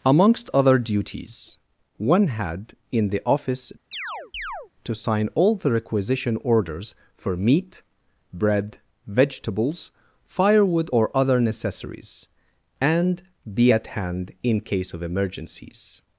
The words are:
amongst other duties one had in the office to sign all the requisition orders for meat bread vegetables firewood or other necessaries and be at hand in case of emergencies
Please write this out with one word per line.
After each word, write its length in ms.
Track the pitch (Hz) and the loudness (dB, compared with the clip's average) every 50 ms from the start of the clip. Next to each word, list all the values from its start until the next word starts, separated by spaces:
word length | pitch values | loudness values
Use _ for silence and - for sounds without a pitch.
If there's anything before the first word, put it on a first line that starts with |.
| _ | _
amongst 460 | 135 139 156 190 220 226 - - - | 4 4 6 6 6 4 2 -2 0
other 280 | - 139 135 135 131 127 | 0 4 6 6 4 4
duties 760 | 117 110 104 104 101 - - - - - - - - - - _ _ _ _ _ _ _ _ | 2 0 0 -2 -2 -2 -8 -12 -12 -12 -12 -12 -12 -14 -16 _ _ _ _ _ _ _ _
one 320 | _ 104 120 165 202 214 151 | _ 2 2 4 4 4 0
had 440 | 113 107 101 82 82 92 107 - - _ _ _ | 0 -4 -4 -4 -6 -8 -10 -14 -20 _ _ _
in 180 | - 113 107 101 | 0 0 0 0
the 120 | 101 98 - | -2 -2 0
office 440 | - 135 147 - - 127 - - - - - _ _ - - - - 960 762 587 415 - - - 1077 988 719 508 392 _ _ _ | 0 0 0 0 -4 -4 -4 -6 -10 -12 -14 _ _ -14 -12 -10 -10 -10 -10 -12 -12 -12 -12 -10 -10 -10 -12 -14 -18 _ _ _
to 100 | - 113 | -6 -4
sign 360 | - - 120 110 107 107 104 | -2 0 0 0 0 0 0
all 220 | _ - 180 208 226 | _ 2 2 2 2
the 180 | 190 - 143 | 2 0 0
requisition 640 | 117 113 - - 113 104 98 110 127 127 - 123 113 - | 0 0 -2 0 -2 -2 0 0 -2 -2 0 -2 -4 -2
orders 520 | - 127 117 113 95 - 76 82 107 - - _ _ _ _ | 0 2 2 2 2 0 -6 -8 -8 -12 -14 _ _ _ _
for 220 | _ - 104 92 | _ -4 -4 -2
meat 440 | 87 98 113 135 180 185 - - - _ _ _ _ _ _ _ _ _ _ - | 0 4 4 4 4 2 -4 -20 -20 _ _ _ _ _ _ _ _ _ _ -4
bread 460 | 87 107 104 104 101 101 107 - - _ _ _ _ _ | 0 2 2 2 2 0 -4 -12 -18 _ _ _ _ _
vegetables 840 | - 101 120 143 147 - - - 120 98 104 113 139 170 - - - _ _ _ _ _ _ _ | -2 2 2 2 2 0 -6 -6 -4 -2 -2 -2 -2 -4 -6 -12 -16 _ _ _ _ _ _ _
firewood 680 | _ - - 185 202 214 214 202 190 170 165 160 - | _ -2 0 2 4 4 4 4 4 2 0 0 2
or 240 | 127 117 110 - - | 2 2 2 2 2
other 240 | 131 135 131 127 123 | 0 2 4 4 4
necessaries 920 | 120 110 113 - - 104 - - - - - - 110 - - - - _ _ _ _ _ _ _ _ _ _ _ | 2 2 0 -2 -4 -4 -4 -6 -10 -10 -12 -12 -12 -12 -12 -12 -14 _ _ _ _ _ _ _ _ _ _ _
and 400 | 131 147 160 170 175 185 180 180 - _ _ _ _ 113 | 0 2 2 2 2 0 -2 -4 -8 _ _ _ _ -6
be 180 | 98 113 120 123 | 0 4 4 6
at 180 | 113 110 - | 4 4 0
hand 460 | - - 107 95 90 90 92 92 92 - _ - | -4 -6 -4 -4 -2 -4 -4 -6 -8 -10 _ -2
in 160 | 123 113 104 | -2 -2 -2
case 320 | - - 107 95 92 - - | -2 -2 -2 -2 -2 -4 -6
of 100 | 85 85 | -6 -6
emergencies 1000 | 85 87 98 98 95 - - 80 - - - - - - - - - - - _ _ _ | -4 -2 -2 -2 -2 -4 -10 -10 -10 -12 -14 -14 -16 -18 -18 -18 -18 -18 -20 _ _ _